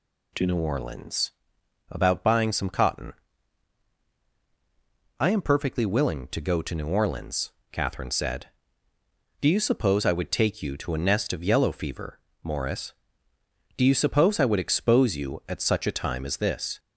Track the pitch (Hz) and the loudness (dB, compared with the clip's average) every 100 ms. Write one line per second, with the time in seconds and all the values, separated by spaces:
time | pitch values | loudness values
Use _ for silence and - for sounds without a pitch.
0 | _ _ _ - 90 87 80 69 58 57 | _ _ _ -2 0 0 0 -2 -4 -10
1 | - - - _ _ _ _ _ _ 80 | -10 -6 -6 _ _ _ _ _ _ 2
2 | 92 92 110 113 110 - 95 - 104 - | 2 4 2 2 2 -2 -4 2 0 0
3 | 58 - _ _ _ _ _ _ _ _ | -14 -14 _ _ _ _ _ _ _ _
4 | _ _ _ _ _ _ _ _ _ _ | _ _ _ _ _ _ _ _ _ _
5 | _ _ 165 214 - 143 135 - 107 110 | _ _ 0 0 2 2 2 0 0 2
6 | 143 73 67 - 76 87 80 80 76 95 | 2 0 -6 -4 0 0 0 -4 0 0
7 | 104 64 53 - - _ _ - 65 - | 0 -2 -6 -8 -8 _ _ -4 -4 -4
8 | 64 - 71 64 - _ _ _ _ _ | -6 -4 -4 -4 -10 _ _ _ _ _
9 | _ _ _ _ 143 196 - 220 104 101 | _ _ _ _ 2 2 0 0 2 4
10 | 104 87 87 - 110 - 71 69 - 80 | 2 0 -2 0 0 0 -6 -6 -4 0
11 | 90 104 - 82 90 123 117 - 76 65 | 2 0 -2 -4 2 2 2 -2 -6 -6
12 | 98 - _ _ 80 73 67 90 - _ | -12 -16 _ _ -6 -2 -2 -4 -10 _
13 | _ _ _ _ _ _ _ - 127 135 | _ _ _ _ _ _ _ 0 2 4
14 | 143 143 180 208 127 101 85 - - 123 | 2 4 2 4 2 2 0 -2 4 4
15 | 127 76 67 67 - - - 92 - - | 4 0 -6 -8 -8 -6 -2 0 -2 -4
16 | 78 64 67 - 101 69 - - _ | -4 -4 -6 -2 -2 -2 -8 -10 _